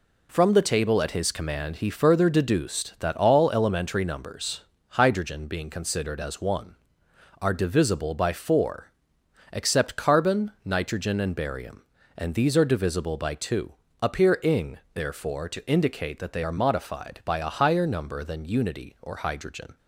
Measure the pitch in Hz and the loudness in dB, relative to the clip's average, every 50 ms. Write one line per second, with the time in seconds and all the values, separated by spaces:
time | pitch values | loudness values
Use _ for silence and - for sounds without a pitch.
0 | _ _ _ _ _ _ - - 175 202 208 202 190 - - 120 113 104 113 101 | _ _ _ _ _ _ 2 4 4 6 6 4 4 4 2 2 4 4 4 2
1 | 80 - - 87 85 - - - 82 78 73 73 73 76 - - 107 104 - - | 2 0 -2 -2 -2 -2 -4 -4 -6 -4 -4 -4 -6 -6 -6 -4 -4 -4 -2 4
2 | - 156 170 165 180 175 151 156 143 113 110 87 69 65 - - - - - _ | 6 6 6 6 4 4 4 4 4 4 2 2 0 -2 -6 -8 -8 -8 -10 _
3 | - 82 80 - 95 113 135 147 165 160 - 113 110 107 92 87 90 - - 98 | -4 -4 0 2 4 6 6 6 6 4 2 2 2 2 0 0 -2 -2 -2 -2
4 | 95 87 76 71 67 - - - - - - - _ _ _ _ _ _ - - | -2 -2 -4 -8 -10 -14 -12 -10 -8 -10 -10 -10 _ _ _ _ _ _ 2 4
5 | 123 131 110 92 85 - 73 76 76 76 82 82 78 78 - 90 85 - - 90 | 4 4 4 2 -4 -4 -8 -8 -8 -8 -8 -8 -8 -10 -10 -8 -8 -4 -4 -4
6 | 87 78 76 71 76 - - - 95 95 101 85 - - - _ _ _ _ _ | -4 -4 -6 -6 -8 -8 -8 -4 -2 -2 -2 -2 -4 -10 -20 _ _ _ _ _
7 | _ _ _ _ - _ - _ - 98 98 87 98 87 90 151 160 107 98 73 | _ _ _ _ -20 _ -14 _ -2 -2 0 0 -2 2 4 2 4 4 0 -2
8 | 76 76 80 80 90 87 87 - - - 160 143 92 58 50 - - _ _ _ | -2 -6 0 0 0 0 0 -4 0 2 2 2 2 0 -4 -10 -16 _ _ _
9 | _ _ _ _ _ _ _ _ - - - 101 - - - 110 - - - - | _ _ _ _ _ _ _ _ -20 -10 -10 -4 -2 2 2 2 2 2 -4 -2
10 | - - 147 160 156 185 190 208 214 214 _ _ _ 98 92 92 92 - 120 101 | 2 4 4 4 4 2 0 0 -2 -6 _ _ _ -2 0 0 0 -2 -4 -2
11 | - 104 101 101 101 95 87 87 80 71 67 65 62 58 50 - _ _ _ _ | 0 0 0 0 0 0 -2 -2 -4 -4 -6 -8 -10 -14 -16 -20 _ _ _ _
12 | _ _ _ - 85 85 80 - 123 143 131 165 156 131 135 98 95 90 80 92 | _ _ _ -6 -6 -2 0 2 2 4 4 4 4 4 2 2 2 0 0 -2
13 | 80 85 80 76 76 76 76 - - - 120 104 65 - - _ _ _ _ _ | -4 -4 -6 -4 -4 -6 -4 -6 -4 -4 -2 -4 -4 -6 -14 _ _ _ _ _
14 | - 120 - - 185 185 175 - - 160 160 110 78 69 64 - _ _ _ 90 | -4 -2 2 4 4 4 4 2 2 0 0 0 -2 -6 -12 -16 _ _ _ -6
15 | 80 71 - - - 76 71 71 80 87 - - - - 143 175 160 135 - - | -6 -6 -8 -6 -6 -6 -6 -4 -8 -8 -8 -10 -2 2 2 2 2 2 -2 -4
16 | - 73 76 - 90 85 - 90 82 80 82 87 117 139 120 - - - 80 71 | -8 -8 -6 -8 -10 -6 -4 -4 -4 -2 -2 0 0 0 0 0 -4 -6 -10 -10
17 | - - - - _ - 82 80 80 80 - - 143 147 165 175 175 165 110 82 | -10 -14 -16 -10 _ -4 -2 -2 -2 -6 0 2 2 2 2 2 0 0 -2 -4
18 | 76 71 71 71 73 78 80 80 78 80 104 131 123 90 71 67 64 - _ _ | -4 -6 -8 -8 -8 -8 -8 -8 -6 -2 -2 0 0 -2 -4 -8 -14 -16 _ _
19 | - - 95 - - 85 - 76 - - - - - - - _ _ | -12 -12 -10 -6 -4 -6 -6 -6 -10 -12 -12 -12 -16 -16 -18 _ _